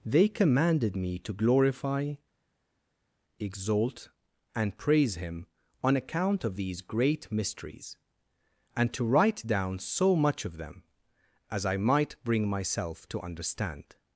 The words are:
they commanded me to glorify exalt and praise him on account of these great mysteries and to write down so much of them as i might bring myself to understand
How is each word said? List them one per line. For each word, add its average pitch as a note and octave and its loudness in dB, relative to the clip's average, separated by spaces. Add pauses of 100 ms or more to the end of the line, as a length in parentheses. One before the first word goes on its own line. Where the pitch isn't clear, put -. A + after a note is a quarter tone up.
they D#3 4
commanded D3 4
me F2+ -2
to - -8
glorify C3+ 2 (1200)
exalt G#2 -2 (460)
and G#2+ -2
praise D3 2
him E2+ -8 (360)
on C3+ 4
account F3+ 0
of F#2+ -4
these F#2 -4
great C3 -2
mysteries E2 -6 (800)
and A#2+ 0
to B2+ -4
write E3+ 2
down F#2+ -2
so F#3+ 0
much D3 2
of D#2+ -8
them D2+ -12 (680)
as G2+ -2
i G2 2
might C#3 2
bring A2+ 0
myself G2 -4
to G#2+ -6
understand E2 -8 (200)